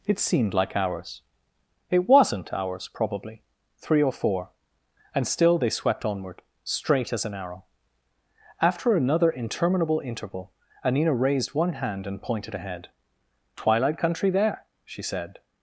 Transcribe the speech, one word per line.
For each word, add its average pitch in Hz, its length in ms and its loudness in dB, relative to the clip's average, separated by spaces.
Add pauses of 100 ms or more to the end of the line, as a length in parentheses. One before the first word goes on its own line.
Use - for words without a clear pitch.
It 208 140 2
seemed 113 340 2
like 95 220 0
hours 90 460 -4 (680)
it 180 180 2
wasn't 247 460 4
hours 95 360 -6
probably, 107 540 -6 (340)
three 151 240 2
or 139 120 2
four 95 360 -2 (640)
and 135 140 -2
still 170 300 4
they 127 120 0
swept - 360 -2
onward 95 360 -6 (220)
straight - 480 -2
as 113 140 -4
an 104 80 -6
arrow. 92 320 -10 (960)
After 185 340 2
another 160 340 4
interminable 160 720 0
interval 110 520 -8 (320)
Anina 139 300 2
raised 131 400 0
one 165 200 0
hand 104 340 -4
and 98 140 -6
pointed 110 340 -4
ahead. 90 340 -8 (680)
"Twilight 120 420 2
Country 170 320 0
there," 196 360 0 (200)
she - 160 -12
said. 92 380 -6 (240)